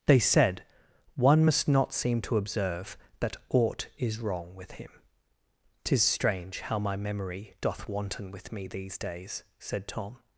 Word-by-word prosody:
They 140 -3 +9
said 110 - +5 0.5
one 145 +5 +7
must 160 -2 +5
not 135 -2 +4
seem 120 -1 +1
to 115 - 0
observe 100 -2 -2 0.2
that - - -3
aught 120 -3 +2
is 115 -3 -2
wrong 90 -5 -5
with 95 -1 -14
him." - - -13 0.9
"'Tis - - +4
strange 95 0 +2
how 110 - -2
my 100 -1 -2
memory 100 -1 -6
doth - - -3
wanton 100 -1 -5
with 100 +3 -13
me 100 -3 -6
these 95 +1 -7
days," 90 +1 -7 0.2
said 100 -1 -6
Tom. 110 +3 -7
100 Hz, 155 wpm, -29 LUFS, 95-115 Hz, 0.9 s, They